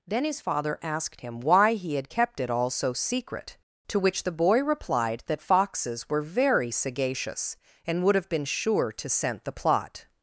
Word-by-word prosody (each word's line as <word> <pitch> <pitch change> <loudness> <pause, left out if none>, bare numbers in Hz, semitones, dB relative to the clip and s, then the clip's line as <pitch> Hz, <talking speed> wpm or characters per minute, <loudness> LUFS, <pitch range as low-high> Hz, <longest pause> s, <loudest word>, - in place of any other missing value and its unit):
Then 235 +7 -1
his 305 -1 -3
father 150 0 -2
asked 160 -1 -4
him 120 -1 -9
why 195 - +6
he 175 -8 -5
had 135 -1 -4
kept 235 +1 0
it 125 -2 -2
all 120 +1 0
so 125 - -1
secret; 245 - -4 0.3
to 205 - +1
which 190 -1 +1
the 180 - -2
boy 180 - +4
replied 120 - -1
that 155 -1 -2
foxes 185 -11 +1
were 150 0 +1
very 170 - +2
sagacious, 130 +1 -2 0.3
and 170 +2 -1
would 200 +2 +5
have 195 -1 0
been 155 -4 -1
sure 220 +9 0
to - - -8
scent - - 0
the - - -5
plot. - - -1
165 Hz, 190 wpm, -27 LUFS, 130-205 Hz, 0.3 s, why